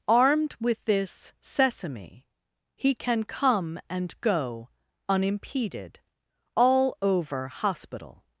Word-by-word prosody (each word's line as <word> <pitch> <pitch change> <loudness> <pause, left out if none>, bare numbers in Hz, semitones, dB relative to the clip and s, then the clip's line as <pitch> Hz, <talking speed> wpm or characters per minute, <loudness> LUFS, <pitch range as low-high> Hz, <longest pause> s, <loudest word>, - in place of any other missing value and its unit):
Armed 275 +7 +5
with 235 -1 -1
this 195 -3 -1
"Sesame" 140 - -1 0.5
he 275 0 +2
can 235 -2 0
come 205 -9 0
and 180 0 -5
go 130 - -1 0.4
unimpeded 200 +5 -2 0.6
all 260 +2 +5
over 165 -9 0
hospital. 130 - -5
200 Hz, 95 wpm, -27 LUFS, 170-250 Hz, 0.6 s, Armed